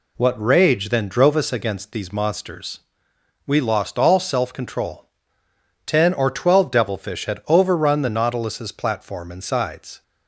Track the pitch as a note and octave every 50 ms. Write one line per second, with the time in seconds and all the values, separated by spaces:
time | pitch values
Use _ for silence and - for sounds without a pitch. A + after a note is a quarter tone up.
0 | _ _ _ - B2 B2+ A#2+ A2 G#2+ A2+ C3+ E3+ F#3+ E3 B2+ G2+ F#2+ G#2+ A#2+ A#2
1 | G#2 G2 - A#2+ C3 D3 C#3+ D#3 C#3+ - B2+ A2 A#2 A2+ G2+ G2+ - _ - A2
2 | F#2+ F2 F#2+ G#2 G#2 G#2+ G#2 - - - E2 - - - - - _ _ _ _
3 | _ _ _ _ _ _ _ _ _ - C#3+ D3+ C3 A2+ A2 G#2 G2 - - A#2+
4 | B2+ D#3+ F#3 F3+ - - - B2+ B2+ B2 - - B2+ - - - G#2+ E2+ D#2 -
5 | _ _ _ _ _ _ _ _ _ _ _ _ _ _ _ _ _ - - D#3
6 | E3 F3+ F3 - C3+ C3 C3 - - F3 F3+ G3 F#3 C3 - A#2+ A2+ G2+ G2 F#2
7 | - G#2 F2+ - - - G#2 - _ - D#3 F3+ F#3+ F#3 F3+ D#3+ D#3 D3 D3 D3
8 | C#3+ A#2+ G#2+ A2+ A2+ A#2+ A#2 A#2+ A2+ A2 - - A#2+ G#2 - - - A2+ G#2 -
9 | - - G2+ F2+ E2+ F2 F2+ F#2 F#2 - C3 B2 A2 E2 D#2 D2+ - - - -
10 | _ _ _ _ _